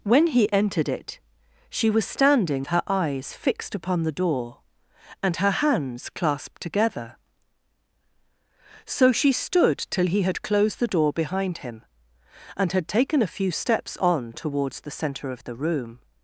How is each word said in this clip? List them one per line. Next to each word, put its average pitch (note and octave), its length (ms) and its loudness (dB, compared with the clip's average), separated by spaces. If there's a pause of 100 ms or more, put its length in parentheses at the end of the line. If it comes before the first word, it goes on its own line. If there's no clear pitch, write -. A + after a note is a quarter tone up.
When D4 300 4
he A#3+ 180 4
entered G3 380 0
it - 300 -8 (500)
she - 200 0
was G#3+ 180 2
standing F#3 600 2
her F3 200 2
eyes D3 480 -2
fixed - 400 -4
upon F3 280 -2
the D#3+ 140 -2
door C3 440 -2 (640)
and F#3 140 0
her G3 140 2
hands E3 580 -2
clasped - 540 -4
together. E3+ 540 -2 (1700)
So B3+ 260 4
she C#4 180 2
stood B3 480 2 (120)
till F#3 160 0
he F#3 160 0
had F3+ 200 -2
closed G#3 380 0
the A#3+ 100 0
door D3+ 220 2
behind F3+ 460 -2
him, A#2 240 -10 (760)
and G3 160 0
had F#3 160 0
taken C4 340 2
a - 120 -2
few F#3+ 160 -2
steps - 480 -2
on C3+ 340 2
towards C#3 480 -4
the C#3+ 100 -10
centre C#3 400 -6
of B2 140 -10
the A#2+ 100 -8
room. B2+ 460 -4 (240)